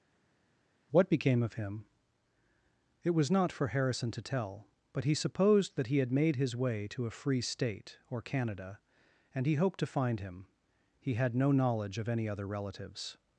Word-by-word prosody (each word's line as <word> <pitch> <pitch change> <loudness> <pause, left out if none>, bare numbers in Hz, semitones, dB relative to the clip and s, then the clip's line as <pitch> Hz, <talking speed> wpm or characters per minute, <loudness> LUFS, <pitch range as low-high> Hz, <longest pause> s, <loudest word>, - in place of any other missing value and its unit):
What 180 +5 +6
became 135 -7 +4
of 110 -5 -3
him 105 0 -7 1.2
it 175 - +2
was 160 -1 +3
not 190 -3 +4
for 145 - -2
Harrison 130 -2 0
to 115 - -8
tell, 105 -4 -5 0.3
but 135 - -3
he 150 - +4
supposed 195 +3 +4
that 140 -4 -1
he 145 - +1
had 130 -3 +2
made 150 +3 +3
his 135 -3 0
way 120 -5 -2
to 120 +1 -4
a - - -6
free 135 -1 -1
State, 115 -2 -4
or 120 -3 -5
Canada, 105 -7 -5 0.6
and 130 -1 -1
he 155 +1 +3
hoped 185 +4 +1
to 155 - +1
find 125 -6 -1
him. 95 -1 -12 0.5
He 135 -3 -3
had 125 +1 0
no 135 +2 +4
knowledge 115 -6 +2
of 115 - -5
any 115 -2 -1
other 100 -1 -5
relatives. 100 -1 -7
125 Hz, 180 wpm, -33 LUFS, 110-140 Hz, 1.2 s, What